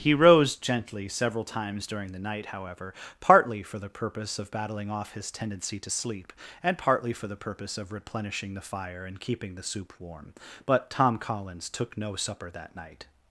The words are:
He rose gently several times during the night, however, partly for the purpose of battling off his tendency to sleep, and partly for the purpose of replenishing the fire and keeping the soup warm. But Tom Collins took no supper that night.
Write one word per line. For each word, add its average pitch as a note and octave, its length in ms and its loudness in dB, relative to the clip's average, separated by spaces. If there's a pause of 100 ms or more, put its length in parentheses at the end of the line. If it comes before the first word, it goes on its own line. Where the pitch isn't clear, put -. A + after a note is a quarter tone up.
He D3 140 6
rose D#3 400 10
gently G#2+ 520 -4
several A2+ 360 0
times G#2 420 -4
during G2+ 260 -6
the F#2 140 -8
night, G#2 220 -6
however, F#2 480 -10 (240)
partly A#2 420 8
for - 160 -10
the G2+ 100 -8
purpose G#2+ 520 -6
of G2+ 100 -8
battling G#2+ 400 -6
off G#2 240 -6
his - 160 -10
tendency G#2 480 -6
to F#2+ 140 -8
sleep, G2+ 420 -6 (300)
and F3+ 120 2
partly A#2+ 380 2
for - 140 -8
the G2+ 80 -6
purpose G2+ 420 -8
of G2 140 -8
replenishing G#2 640 -6
the G2 100 -10
fire F#2 400 -8
and F#2 140 -12
keeping G#2+ 340 -6
the F2+ 80 -12
soup - 380 -8
warm. E2 340 -14 (320)
But - 240 2
Tom B2 300 4
Collins F#2+ 500 -8
took - 300 -6
no G#2+ 160 -4
supper F#2 340 -8
that E2 260 -14
night. D#2+ 300 -14 (240)